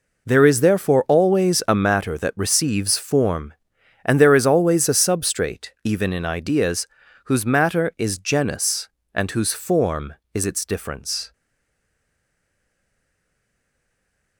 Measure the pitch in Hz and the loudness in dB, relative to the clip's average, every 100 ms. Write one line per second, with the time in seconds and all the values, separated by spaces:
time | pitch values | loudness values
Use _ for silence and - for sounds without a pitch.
0 | _ _ - 131 147 131 160 196 - 135 | _ _ 0 4 4 6 2 2 2 0
1 | - 156 185 190 185 175 - 104 98 101 | 4 2 4 2 2 0 0 0 2 0
2 | 95 76 - - 98 - 156 101 98 - | -2 -4 -6 -4 -2 0 0 -2 -2 -4
3 | - 143 113 82 73 _ _ _ _ _ | 0 0 2 -2 -6 _ _ _ _ _
4 | - 135 147 139 123 160 170 170 156 131 | 0 4 6 6 4 2 2 0 0 0
5 | - 180 - - 78 - - _ 110 104 | 0 0 -4 -4 -6 -6 -18 _ -4 -2
6 | 98 90 85 82 82 147 90 87 - _ | -2 -2 -4 -6 -2 0 0 -2 -8 _
7 | _ _ - 131 107 139 160 170 165 - | _ _ -4 -2 0 0 0 -2 -4 -4
8 | 110 95 - 143 127 71 - - - _ | -6 -6 -4 -2 -2 -4 -4 -6 -10 _
9 | _ - 95 117 107 - - 175 104 78 | _ -6 -4 -4 -4 -6 -2 0 0 -4
10 | 71 73 _ 101 95 - - 95 - 69 | -10 -16 _ -6 -6 -6 -8 -8 -8 -12
11 | - - - _ _ _ _ _ _ _ | -10 -10 -12 _ _ _ _ _ _ _
12 | _ _ _ _ _ _ _ _ _ _ | _ _ _ _ _ _ _ _ _ _
13 | _ _ _ _ _ _ _ _ _ _ | _ _ _ _ _ _ _ _ _ _
14 | _ _ _ | _ _ _